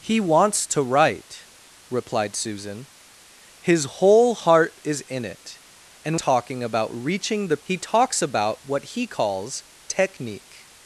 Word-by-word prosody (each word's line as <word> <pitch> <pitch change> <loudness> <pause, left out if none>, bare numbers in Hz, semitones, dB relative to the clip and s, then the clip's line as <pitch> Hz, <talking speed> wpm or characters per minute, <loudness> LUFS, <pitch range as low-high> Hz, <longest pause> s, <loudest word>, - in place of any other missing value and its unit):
"He 225 0 +1
wants 200 +2 +3
to 150 - 0
write," 140 +2 +1 0.4
replied 105 -1 -4
Susan. 105 +3 -7 0.7
"His 170 -4 +2
whole 210 - +5
heart 165 -5 +3
is 150 -2 -3
in 130 -2 -8
it, - - -14 0.5
and 165 +2 -1
talking 125 -3 -1
about 110 -2 -2
reaching 195 - -3
the 150 -5 0
he 185 -1 -4
talks 230 +7 +2
about 110 -10 -2
what 140 0 -4
he 245 0 -4
calls 100 - -4 0.2
'technique.'" 155 - -5
150 Hz, 135 wpm, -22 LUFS, 120-190 Hz, 0.7 s, whole